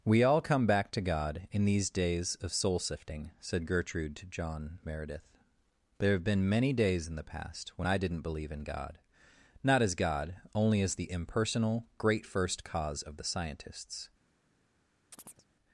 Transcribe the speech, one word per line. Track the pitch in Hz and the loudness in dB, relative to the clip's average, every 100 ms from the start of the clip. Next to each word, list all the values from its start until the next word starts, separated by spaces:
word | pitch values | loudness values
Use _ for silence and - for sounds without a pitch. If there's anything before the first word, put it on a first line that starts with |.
"We | - 113 | 6 6
all | 123 156 | 6 4
come | - 139 | 4 2
back | 110 101 98 | 6 4 2
to | - | -2
God | 92 78 76 78 92 | 0 0 0 -4 -4
in | 104 | 2
these | 101 101 95 | 4 4 2
days | 95 87 87 87 - | 0 2 2 -2 -6
of | 87 | -6
soul | - 101 90 | -2 0 0
sifting," | - - - 78 78 - | -2 -8 -8 -10 -10 -14
said | - 92 80 | -4 -4 0
Gertrude | 90 85 87 78 | 0 0 -4 -6
to | 73 | -8
John | 90 - 82 78 76 87 | -12 -6 -6 -6 -8 -10
Meredith. | 80 78 76 73 - _ _ _ _ _ _ _ | -8 -8 -8 -10 -14 _ _ _ _ _ _ _
"There | 101 | 2
have | 98 | 4
been | 87 98 95 | 2 2 4
many | 110 131 | 4 2
days | 123 101 90 | 4 4 2
in | 80 78 | -2 -8
the | - | -8
past | 78 78 - - - | -10 -10 -12 -14 -4
when | |
I | 90 98 | 0 2
didn't | 92 82 | 0 -2
believe | 82 78 76 | -4 -6 -6
in | 76 | -8
God | 73 73 69 - _ _ - _ _ - | -6 -6 -8 -12 _ _ -20 _ _ -4
not | 131 131 | 2 4
as | 110 85 | 2 2
God | 87 73 76 92 - | 0 0 -4 -10 -4
only | 107 110 107 | 2 4 4
as | 95 | 2
the | - 87 | -2 -6
impersonal | 87 80 113 110 120 113 113 117 _ | -6 -4 -2 0 0 0 -2 -6 _
Great | 110 110 | 2 2
First | - 98 90 - | 0 -2 0 -2
Cause | - 85 76 71 | -4 -4 -2 -6
of | - 73 | -10 -10
the | |
scientists. | - 95 80 - - - - - - _ _ _ _ _ _ _ _ _ _ - - - _ _ _ | -6 -4 -4 -8 -14 -16 -14 -14 -14 _ _ _ _ _ _ _ _ _ _ -20 -20 -20 _ _ _